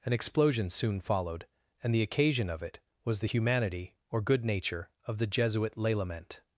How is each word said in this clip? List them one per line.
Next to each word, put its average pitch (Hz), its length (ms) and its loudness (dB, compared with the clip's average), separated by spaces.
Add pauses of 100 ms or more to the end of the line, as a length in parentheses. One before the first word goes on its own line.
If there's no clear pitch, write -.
An 120 100 0
explosion 120 560 2
soon 101 300 0
followed; 90 460 -2 (380)
and 117 100 0
the 113 80 4
occasion 123 480 2
of 85 140 -4
it - 160 -12 (260)
was 110 140 0
the 113 80 0
humanity 110 720 0 (140)
or 113 100 0
good 120 240 2
nature 92 460 -4 (160)
of 110 120 -6
the 113 80 0
Jesuit 110 500 0
Lalemant. 101 640 -2 (160)